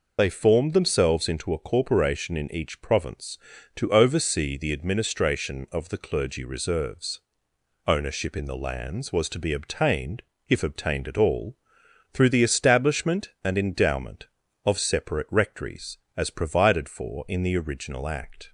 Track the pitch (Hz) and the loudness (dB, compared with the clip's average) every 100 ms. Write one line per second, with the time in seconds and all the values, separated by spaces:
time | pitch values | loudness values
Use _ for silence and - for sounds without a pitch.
0 | _ - 98 - 110 113 147 180 180 - | _ 0 0 4 6 6 4 2 2 4
1 | 85 80 - 80 - 80 - 123 - 104 | 4 4 0 -4 -4 -6 0 0 2 2
2 | 71 71 - 82 73 82 78 - - 110 | 2 0 -4 -4 -4 -6 -8 -12 0 0
3 | 69 - - - - - - - - 107 | 0 -12 -14 -16 -18 -20 -20 -6 4 6
4 | 107 156 - - 71 69 78 71 87 101 | 6 4 0 -2 -2 -2 -4 -2 -2 -2
5 | 110 - 82 71 - 67 65 82 82 - | -2 0 0 0 -6 -8 -6 -8 -6 -10
6 | - 78 67 - 62 64 - 85 67 - | -4 -4 -4 -6 -10 -8 -4 -2 -4 -8
7 | - - _ _ _ _ _ _ - 78 | -10 -10 _ _ _ _ _ _ 0 0
8 | 71 - 80 80 71 65 67 64 64 95 | 0 -6 -6 -6 -8 -6 -6 -6 -8 -8
9 | 135 87 78 87 80 71 - - 156 80 | -2 -2 -2 -4 -4 -4 -6 -2 0 0
10 | 64 107 _ _ _ 131 80 - - 69 | -4 -10 _ _ _ 0 0 -4 -4 -4
11 | 69 71 101 62 78 - _ _ _ _ | -4 2 2 2 -6 -14 _ _ _ _
12 | _ - 127 123 117 - 135 123 139 147 | _ 2 4 6 4 4 4 6 4 0
13 | 160 185 - _ 95 95 98 90 90 67 | -2 -2 -6 _ -2 0 0 2 2 2
14 | 60 53 - _ _ _ - 98 - 78 | -6 -14 -20 _ _ _ 0 0 0 -2
15 | - 78 - 101 101 - 62 - - - | -2 -6 0 0 0 -4 -10 -10 -16 -18
16 | _ - 82 - 80 85 104 87 71 - | _ -6 -6 -2 0 4 4 4 -4 -10
17 | - 69 - 90 90 90 76 67 - 65 | -10 -10 -6 -2 0 0 -2 -8 -8 -8
18 | 73 73 - - - | -6 -6 -10 -18 -20